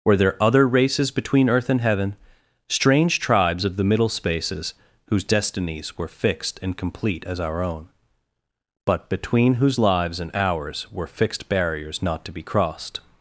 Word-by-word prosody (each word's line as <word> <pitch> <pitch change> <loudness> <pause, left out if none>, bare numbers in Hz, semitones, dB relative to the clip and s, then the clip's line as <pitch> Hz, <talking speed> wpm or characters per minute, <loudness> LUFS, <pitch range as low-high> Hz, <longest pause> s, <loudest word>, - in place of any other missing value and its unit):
Were 105 -2 +5
there 95 0 +2
other 135 +5 +6
races 135 +2 +2
between 135 -1 +2
earth 125 +1 +1
and 130 -2 +2
heaven; 100 -3 0 0.5
strange 155 +6 +4
tribes 90 -7 +2
of 95 -1 -3
the 100 - 0
middle 110 +3 +3
spaces 85 -8 -3 0.3
whose 100 -4 0
destinies 95 -7 -2
were - - -5
fixed - - -3
and 95 -1 -5
complete 90 0 -4
as 90 0 -6
our 85 +2 -3
own, 85 -1 -6 1.0
but - - -1
between 120 +2 +2
whose 130 -1 +2
lives 90 -5 +2
and 85 -1 -7
ours 95 -5 -2
were - - -7
fixed - - -3
barriers 80 -5 -2
not 80 -3 -3
to - - -10
be - - -11
crossed? - - -3
100 Hz, 165 wpm, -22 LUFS, 85-120 Hz, 1.0 s, other